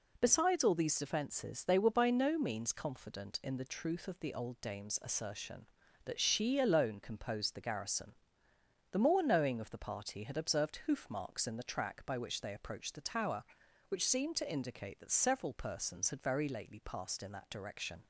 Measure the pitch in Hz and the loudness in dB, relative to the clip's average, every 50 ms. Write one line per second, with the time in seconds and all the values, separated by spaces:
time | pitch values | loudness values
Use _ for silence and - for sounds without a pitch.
0 | _ _ _ - - 240 - - 320 370 370 320 - 214 175 165 165 151 - - | _ _ _ 2 6 6 6 6 6 4 4 6 6 6 6 6 4 2 2 0
1 | 147 - - 156 143 - - - - - 113 - - - 185 190 208 226 220 240 | -2 0 0 -2 0 -2 -6 -6 -6 -6 -8 -2 4 6 6 8 6 6 6 6
2 | 240 240 240 247 262 285 320 320 269 147 110 220 117 - - - - 151 127 - | 4 4 4 4 4 4 2 2 0 0 0 0 -2 -4 -4 -2 -4 -4 -4 -4
3 | - 123 - 101 101 101 - - - 135 135 127 131 - - - - 160 165 175 | -10 -10 -8 -8 -8 -6 -8 -6 -4 -2 -2 -2 -4 -6 -8 -4 -2 -2 -2 -2
4 | - - 175 _ - 143 - - 120 120 123 _ - 113 101 101 101 107 - - | -4 -8 -8 _ -6 -4 -4 -4 -4 -4 -6 _ -6 -6 -6 -6 -6 -6 -6 -6
5 | - - - - 113 101 104 - - - 95 92 - - _ _ _ _ _ _ | -6 -4 -4 -4 -4 -6 -6 -8 -10 -10 -12 -14 -14 -20 _ _ _ _ _ _
6 | - - - - - - - - 214 233 269 277 262 226 165 156 135 110 104 101 | -8 -6 -2 0 2 2 4 4 2 2 4 4 4 6 6 6 6 4 0 -6
7 | - - 113 - - - 113 107 104 - - 101 - 120 110 98 98 - - - | -8 -8 -8 -6 -4 -4 -2 0 -2 -2 -4 -4 -4 -2 -2 -2 -2 -2 -4 -4
8 | - - - _ _ _ _ _ _ _ _ _ _ _ _ _ _ _ - 190 | -4 -8 -18 _ _ _ _ _ _ _ _ _ _ _ _ _ _ _ 2 4
9 | 226 294 359 392 339 277 202 165 147 135 123 113 110 - - 110 - - 101 101 | 6 6 6 6 6 6 6 6 6 4 2 0 -4 -6 -8 -8 -6 -6 -6 -6
10 | 113 - - 98 107 113 135 156 160 - - 151 151 156 - - - - 294 - | -6 -8 -8 -8 -8 -4 -4 -2 0 2 2 2 2 0 -2 -6 0 0 0 0
11 | - - 110 98 92 - - - - 120 110 117 123 - - - 113 98 - - | -2 -8 -6 -6 -6 -6 -6 -4 -4 -4 -4 -6 -6 -4 -2 -2 -2 -2 -6 -8
12 | - - 135 123 120 92 - - - 107 101 - - - 110 95 - - - 156 | -6 -4 -4 -2 -2 -4 -6 -6 -4 -6 -8 -8 -8 -8 -8 -6 -8 -10 -10 -8
13 | - - - 226 220 175 113 104 113 - - _ - _ _ _ _ _ 196 180 | -10 -6 -4 -2 -2 -2 -2 -4 -6 -12 -20 _ -20 _ _ _ _ _ -2 -2
14 | - - - 254 277 320 320 - 302 - 165 139 123 127 - - 101 101 - _ | 2 2 2 2 2 0 -2 -4 -4 -2 -2 -2 -2 -4 -6 -8 -10 -10 -10 _
15 | - - - - - 254 262 - - 147 - - - 113 90 - - - 175 180 | -6 -2 0 2 4 2 2 0 -2 -6 -6 -4 -6 -6 -4 -4 -6 -6 -4 -2
16 | - - 147 135 - 135 131 143 151 143 131 110 90 - 107 104 _ - - 104 | -2 -2 -2 -2 -2 0 0 0 0 -2 -4 -6 -8 -12 -16 -14 _ -8 -8 -8
17 | 90 - - - 101 95 101 95 - _ - 107 95 101 - - - - 87 85 | -6 -6 -6 -6 -6 -10 -10 -12 -12 _ -10 -8 -8 -8 -8 -6 -8 -8 -8 -8
18 | - | -14